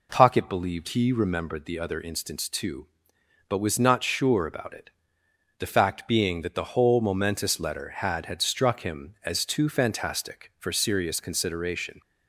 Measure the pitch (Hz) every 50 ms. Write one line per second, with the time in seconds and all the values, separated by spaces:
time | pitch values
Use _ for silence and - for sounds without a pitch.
0 | _ _ - - 131 123 - 117 92 - 98 90 90 90 87 85 80 - - 123
1 | 120 123 131 113 107 92 90 85 82 78 80 78 73 - 85 82 85 80 80 78
2 | 78 85 82 - - - 78 - - - - - - 92 71 65 - _ _ _
3 | _ _ _ _ _ _ _ _ _ _ 101 95 104 104 - - 120 127 127 123
4 | - - - - 139 131 120 98 82 78 - - - - - 80 _ - _ _
5 | _ _ _ _ _ _ _ _ _ _ _ _ - - - 117 101 98 - -
6 | - - 117 113 104 95 87 85 82 87 _ 92 85 - - 123 123 120 120 120
7 | 113 104 95 95 101 101 104 - - 95 - - 82 80 73 71 69 78 - -
8 | - 95 87 85 82 - 90 - - - - - 131 127 110 - - 92 78 71
9 | 71 92 - _ - - - - - - - - 151 147 - - 131 113 98 -
10 | - 82 - - - - - _ - - _ _ - 92 85 - - 113 101 95
11 | 87 82 78 - - 101 87 - - 90 82 85 85 87 87 82 - - - -
12 | _ _ _ _ _